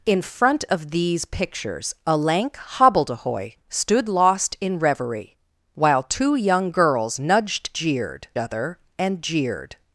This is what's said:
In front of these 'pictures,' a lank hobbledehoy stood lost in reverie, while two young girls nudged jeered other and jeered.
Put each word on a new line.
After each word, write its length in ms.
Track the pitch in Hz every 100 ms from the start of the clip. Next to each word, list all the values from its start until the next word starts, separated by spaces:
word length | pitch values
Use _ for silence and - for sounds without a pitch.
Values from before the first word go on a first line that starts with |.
In 160 | - 190
front 420 | - - 247 294 -
of 220 | 185 151
these 340 | 170 175 170
'pictures,' 680 | - - 185 - 110 80 - - -
a 100 | 156
lank 400 | 156 170 262 -
hobbledehoy 960 | - - 262 185 135 117 131 110 101 _ _
stood 400 | - - 226 220
lost 480 | 185 185 190 - -
in 200 | 190 180
reverie, 580 | 156 135 123 110 104 _ _ _ _
while 260 | - 151 135
two 340 | - - 277
young 360 | 285 196 185 185
girls 480 | 175 165 127 113 -
nudged 500 | 147 208 208 - -
jeered 560 | - 160 131 95 64 - 123
other 440 | 117 110 139 180 _ -
and 240 | 190 190
jeered. 560 | 156 160 127 87 65 - _